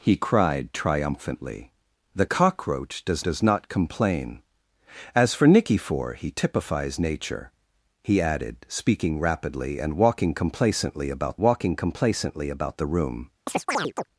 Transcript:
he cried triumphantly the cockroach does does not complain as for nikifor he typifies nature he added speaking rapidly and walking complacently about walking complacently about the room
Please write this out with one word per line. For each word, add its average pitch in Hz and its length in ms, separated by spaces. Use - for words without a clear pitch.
he 98 160
cried 78 560
triumphantly 69 960
the 98 100
cockroach 82 840
does 82 200
does 85 200
not 104 260
complain 82 720
as 123 200
for 147 120
nikifor 90 680
he 78 160
typifies 71 680
nature 78 540
he 98 200
added 67 480
speaking 85 500
rapidly 71 580
and 76 200
walking 98 360
complacently 80 760
about 67 300
walking 101 360
complacently 85 720
about 71 300
the 76 100
room 67 420